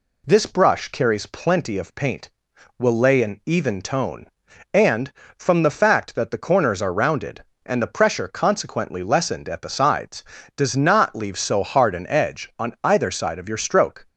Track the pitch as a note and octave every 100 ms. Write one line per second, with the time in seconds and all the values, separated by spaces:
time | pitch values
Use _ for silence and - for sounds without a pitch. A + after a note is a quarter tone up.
0 | _ _ C3 G#3 - - E3 F2 - -
1 | B2 G#2+ - - - F3+ A#2+ F#2+ E2+ -
2 | C#3 G2 - _ _ _ _ _ B2 A2+
3 | B2+ C3+ G#2+ G2+ - F3 C3+ G2 - C3+
4 | G#2+ A#1+ - _ _ - - F#3+ G3+ A2
5 | C3+ _ - _ - E3+ D#3 - G#3+ D3+
6 | - - A#2 A2 - F#3+ C3+ F#2+ G2 F2+
7 | C3+ D3+ D#2+ - _ _ - B2 G#2+ -
8 | G#3+ - F#2+ - E3+ - - A#2+ - F2+
9 | F#2 D3 - D2+ D2 E2 D2+ - C#3 D#2
10 | G#1+ - - - - - C3+ C3 D3+ G#3+
11 | F3+ A2+ G#2 F#2 - G#2+ F#2+ C#3 A#2 F2+
12 | - D3 F#2+ C2+ - - A#2 - D3 G3+
13 | G#2 - F2 E2+ F2+ A2 - F#3+ G2 -
14 | -